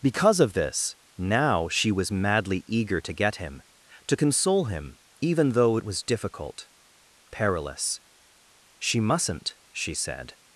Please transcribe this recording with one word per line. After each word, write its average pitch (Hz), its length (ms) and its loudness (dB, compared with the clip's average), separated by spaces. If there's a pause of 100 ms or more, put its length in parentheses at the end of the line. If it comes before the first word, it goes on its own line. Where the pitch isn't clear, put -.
Because 185 380 4
of 123 140 4
this, - 440 -2 (200)
now 98 500 2
she 107 240 0
was 92 200 0
madly 98 560 0
eager 104 340 0
to - 120 -10
get 104 220 0
him, 71 260 -10 (460)
to 139 100 2
console 175 500 2
him, 73 320 -6 (240)
even 160 280 2
though 117 280 4
it 113 80 0
was 104 200 -6
difficult, - 680 -6 (640)
perilous. 82 680 -2 (800)
She - 220 0
mustn't, 110 560 0 (140)
she - 240 -8
said. - 400 -8 (200)